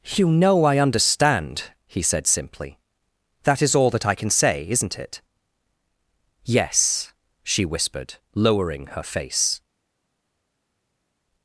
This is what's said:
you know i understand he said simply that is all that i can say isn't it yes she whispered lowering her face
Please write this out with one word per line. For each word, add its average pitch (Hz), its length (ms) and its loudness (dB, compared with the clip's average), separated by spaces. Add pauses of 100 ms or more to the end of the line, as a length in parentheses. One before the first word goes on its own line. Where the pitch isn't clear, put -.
you 185 260 0
know 175 360 4
i 139 140 4
understand 117 920 0 (140)
he - 140 -4
said 82 240 -2
simply 69 540 -4 (640)
that 143 180 2
is 147 140 2
all 131 160 4
that 110 140 -4
i 104 100 2
can 107 160 -4
say 80 360 0
isn't 110 300 -2
it - 240 -14 (1200)
yes - 720 -2 (300)
she - 220 -2
whispered 78 500 -6 (180)
lowering 95 540 0
her - 160 -10
face - 580 -6 (1800)